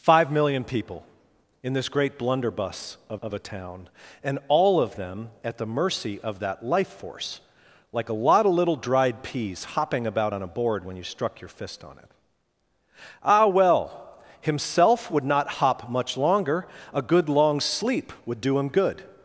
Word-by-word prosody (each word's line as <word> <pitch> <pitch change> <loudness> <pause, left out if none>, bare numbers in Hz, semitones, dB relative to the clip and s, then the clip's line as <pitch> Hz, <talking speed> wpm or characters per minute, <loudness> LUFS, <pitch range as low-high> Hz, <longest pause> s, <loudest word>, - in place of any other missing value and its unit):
Five 165 -1 +6
million 145 -3 +2
people 115 -3 -7 0.6
in 125 - -5
this 130 -2 -1
great 140 0 -1
blunderbuss 125 -2 -4
of 105 -2 -10
of 110 -1 -9
a 100 - -5
town, 90 -3 -13 0.3
and 140 0 -2
all 175 +5 +5
of - - -1
them 100 +3 -10
at 115 0 -6
the 115 - -5
mercy 115 - -3
of 110 -4 -7
that 100 +1 -5
Life 180 +10 +1
Force, - - -10 0.5
like 115 -1 -4
a 110 - -3
lot 150 - +6
of 195 - +5
little 170 -1 +2
dried 125 -2 +1
peas 105 -9 -6
hopping 145 -5 -2
about 105 -1 -1
on 100 -1 -5
a 95 - -9
board 110 +1 -2
when 95 0 -12
you 90 - -13
struck - - -6
your - - -15
fist - - -13
on - - -19
it. - - -28 1.1
Ah, 215 +1 +7
well! 190 -2 +3 0.3
Himself 165 - +3
would 150 -3 +1
not 145 +1 +1
hop 125 -2 0
much 125 +1 -3
longer 180 +4 +1 0.3
a 140 - 0
good 170 +2 +3
long 145 0 +4
sleep 150 - -1
would 120 -2 -7
do 135 +1 +1
him 140 - -1
good! 190 +4 0
135 Hz, 180 wpm, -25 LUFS, 110-155 Hz, 1.1 s, Ah